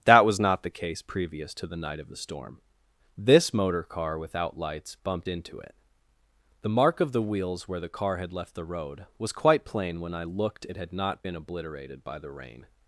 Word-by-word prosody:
That 115 0 +13
was 105 -3 +3
not 95 -3 +3
the - - -4
case 85 -1 -6
previous 80 -5 -6
to - - -7
the 85 - -10
night 75 -2 -6
of 75 - -13
the - - -16
storm. - - -10 0.6
This 140 - +8
motor 95 -6 +1
car 80 -1 -4
without 85 +1 -4
lights - - -7
bumped 95 -2 -3
into 85 -2 -7
it. - - -17 0.9
The 105 - -2
mark 145 +11 +5
of 165 -6 +3
the 120 -3 +2
wheels 95 -4 -3
where 90 -1 -5
the 85 -1 -8
car 100 -2 -2
had 90 -1 -8
left 90 -1 -8
the 85 - -8
road 80 -4 -8
was 110 -1 -4
quite 155 -1 +6
plain 90 -6 -4
when 85 0 -7
I 85 0 -5
looked 100 +6 -4
it 90 - -10
had 85 -1 -9
not 95 +2 -3
been 90 -2 -7
obliterated 75 -5 -10
by - - -9
the - - -12
rain. 60 -3 -15
90 Hz, 215 wpm, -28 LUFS, 85-100 Hz, 0.9 s, That